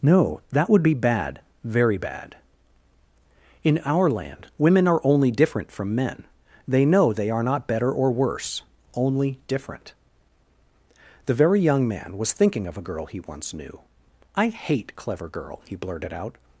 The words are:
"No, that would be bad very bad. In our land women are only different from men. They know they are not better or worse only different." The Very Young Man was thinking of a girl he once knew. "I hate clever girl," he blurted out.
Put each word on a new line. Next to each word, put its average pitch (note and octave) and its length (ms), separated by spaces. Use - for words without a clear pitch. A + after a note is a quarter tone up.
"No, C#3 400
that C#3+ 180
would G#2+ 140
be D#3+ 100
bad A2 480
very A2+ 340
bad. - 380
In D#3 220
our E3 240
land F2+ 380
women F3+ 300
are E3+ 160
only C#3 280
different A2+ 400
from G2+ 220
men. B2 320
They C3+ 180
know D#3+ 280
they G#2 160
are A2+ 140
not C3 240
better A#2+ 240
or C3+ 200
worse A#2+ 520
only C3+ 520
different." - 460
The B2 60
Very E3 280
Young C#3 260
Man G2 300
was A2 160
thinking G3 320
of F2 120
a G2+ 40
girl E2 240
he G2 140
once D2 340
knew. D#2 280
"I A3 140
hate - 460
clever F2+ 340
girl," - 360
he G2 100
blurted F2 380
out. F2 240